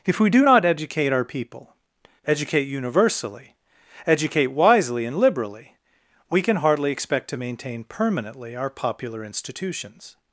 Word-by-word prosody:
If 180 - 0
we 215 -2 +4
do 265 +3 +6
not 250 -7 +7
educate 155 -4 0
our 130 -2 +1
people, 120 -2 -11 0.5
educate 150 -1 0
universally, 140 - -1 0.5
educate 155 -4 +2
wisely 160 - +4
and 125 +7 -7
liberally, 115 - 0 0.6
we 180 +2 +3
can 220 +3 +1
hardly 150 -3 +1
expect 135 0 -3
to 145 - -6
maintain 125 -1 -9
permanently 120 - -5
our 135 +2 -4
popular 115 -4 -7
institutions. 175 - -9
145 Hz, 135 wpm, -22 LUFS, 125-175 Hz, 0.6 s, not